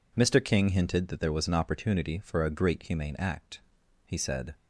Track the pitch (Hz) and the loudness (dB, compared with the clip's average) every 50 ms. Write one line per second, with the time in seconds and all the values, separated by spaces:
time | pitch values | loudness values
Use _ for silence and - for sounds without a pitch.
0 | _ _ _ 113 120 - - 135 - - 117 101 98 98 92 95 90 85 - 90 | _ _ _ 2 2 4 4 2 4 4 4 4 4 4 4 2 2 2 2 0
1 | 92 90 - - - 80 76 78 - 85 85 82 80 - 80 - - 113 101 90 | 0 -2 -6 -4 -2 -2 -2 -2 -2 0 0 0 0 0 -4 -2 0 0 0 0
2 | 78 78 78 - - - - 85 80 78 78 - 92 90 82 - - - 87 78 | 0 -2 -6 -6 -8 -4 -2 0 0 0 0 2 2 2 2 0 -4 -4 -4 -4
3 | 73 73 71 - 87 95 76 - _ _ - - _ _ _ _ _ _ _ _ | -4 -4 -4 -4 -4 -4 -4 -6 _ _ -20 -20 _ _ _ _ _ _ _ _
4 | _ _ - 80 - - 67 65 62 - - _ _ | _ _ -6 -6 -4 -4 -4 -4 -6 -8 -12 _ _